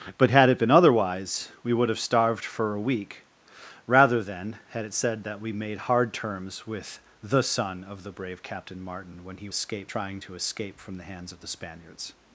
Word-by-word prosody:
But 130 -2 +5
had 135 -1 +8
it 130 - +3
been 115 +2 +2
otherwise, 95 - +4
we 120 - -1
would 120 0 +2
have 110 - -2
starved 115 -2 +1
for 110 -2 -3
a 105 - -6
week 110 -4 -4 0.6
rather 125 -2 +6
than 100 +2 -10
had 115 -2 -6
it 105 - -13
said 110 -2 -2
that 105 -1 -9
we 110 0 -7
made 105 -1 -7
hard 120 0 +1
terms 95 -3 -8
with 110 -3 -10 0.2
the - - +1
son 95 -1 -3
of 95 -1 -15
the 100 - -12
brave 90 -1 -12
Captain 95 0 -12
Martin 90 -1 -13
when 95 +1 -15
he 100 0 -14
escape 100 0 -6
trying 100 -2 -8
to 95 -1 -15
escape 100 +2 -6
from 95 -4 -14
the 90 - -14
hands 90 -1 -14
of 90 - -23
the - - -19
Spaniards." 85 -3 -11
100 Hz, 205 wpm, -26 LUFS, 95-115 Hz, 0.6 s, had